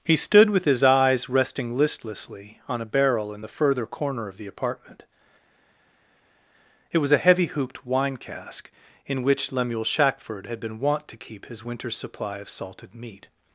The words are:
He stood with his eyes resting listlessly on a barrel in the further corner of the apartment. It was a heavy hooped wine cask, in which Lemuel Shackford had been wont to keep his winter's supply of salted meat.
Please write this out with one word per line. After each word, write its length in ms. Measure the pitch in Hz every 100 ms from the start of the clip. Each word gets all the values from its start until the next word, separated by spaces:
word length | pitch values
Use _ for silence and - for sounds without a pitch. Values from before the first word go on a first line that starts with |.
He 120 | -
stood 340 | 160 - 208 208
with 160 | 196
his 180 | 156 123
eyes 460 | 131 131 131 131 -
resting 480 | 131 127 - 120 120
listlessly 800 | 147 - 110 101 - 104 104 - -
on 140 | 120
a 60 | 113
barrel 480 | 135 139 117 104
in 100 | 104
the 60 | 107
further 400 | - 147 127 110
corner 400 | - 143 127 104
of 100 | 95
the 100 | 101
apartment. 560 | - 123 131 - - - _ _ _ _ _ _ _ _ _ _ _ _ _ _ _ _ _ _
It 80 | 165
was 140 | 143
a 60 | 139
heavy 280 | 180 175 170
hooped 400 | 151 131 - 123
wine 300 | 131 139 131
cask, 540 | - - 92 - - _ _ _ -
in 160 | 135
which 300 | 127 135 -
Lemuel 320 | 131 120 117
Shackford 640 | 110 - 139 - - 104 101
had 120 | 113
been 220 | 110 110
wont 280 | 139 147 -
to 100 | 113
keep 280 | - 107 -
his 180 | 113
winter's 360 | 117 120 120 -
supply 400 | 120 - 104 101
of 120 | 101
salted 460 | - 95 95 101
meat. 340 | 113 117 98 - _ _